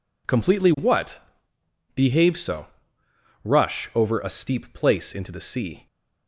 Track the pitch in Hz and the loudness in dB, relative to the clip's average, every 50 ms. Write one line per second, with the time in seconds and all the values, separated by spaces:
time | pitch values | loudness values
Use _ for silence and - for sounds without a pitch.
0 | _ _ _ _ _ - - 120 - 180 208 202 185 180 156 143 160 240 233 95 | _ _ _ _ _ -2 0 0 2 2 2 4 4 4 4 4 2 0 0 0
1 | - - - - _ _ _ _ _ _ _ _ _ _ _ _ _ _ _ - | -2 -6 -12 -16 _ _ _ _ _ _ _ _ _ _ _ _ _ _ _ 0
2 | 135 131 123 160 170 175 170 - - - 82 78 73 _ _ _ _ _ _ _ | 2 2 4 4 4 4 2 0 -2 -4 -4 -6 -10 _ _ _ _ _ _ _
3 | _ _ _ _ _ _ _ _ _ 104 131 147 107 - - - - - _ 120 | _ _ _ _ _ _ _ _ _ 0 2 2 2 0 -4 -10 -12 -4 _ 0
4 | 110 101 113 101 - 95 - - - - 135 120 - - _ - - 139 110 87 | 0 2 0 -4 -2 -2 -4 -2 -2 -2 -4 -4 -6 -12 _ 0 2 2 2 2
5 | - - - 98 92 - 87 95 - - - 127 107 87 73 - _ _ _ _ | -2 -6 -6 -6 -8 -8 -8 -6 -6 -4 -4 -4 -6 -6 -10 -14 _ _ _ _
6 | _ _ _ _ _ | _ _ _ _ _